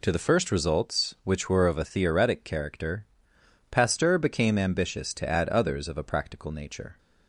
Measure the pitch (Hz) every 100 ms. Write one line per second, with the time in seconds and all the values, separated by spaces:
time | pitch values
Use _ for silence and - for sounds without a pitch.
0 | - 85 - 175 - 95 80 80 - -
1 | - - - 95 - 92 90 78 78 104
2 | 90 82 120 90 - 78 73 - 80 98
3 | - _ _ _ _ _ _ - 120 -
4 | 165 180 156 - 113 104 95 92 90 -
5 | - - 67 82 82 113 87 69 76 78
6 | 76 80 - - 78 76 73 - - -
7 | _ _